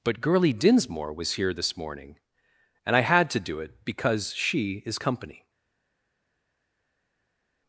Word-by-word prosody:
But 115 -3 -2
Girlie 170 -1 +3
Dinsmore 110 - +2
was 85 +1 -3
here 95 -2 -1
this 85 +1 -2
morning, 75 -3 -12 0.7
and 120 - +3
I 125 - +7
had 175 +3 +4
to 120 - 0
do 85 -5 -8
it 80 -1 -14
because 110 -3 -2
she 100 0 -2
is 115 -2 -5
company. 125 +1 -5
105 Hz, 135 wpm, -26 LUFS, 80-135 Hz, 0.7 s, I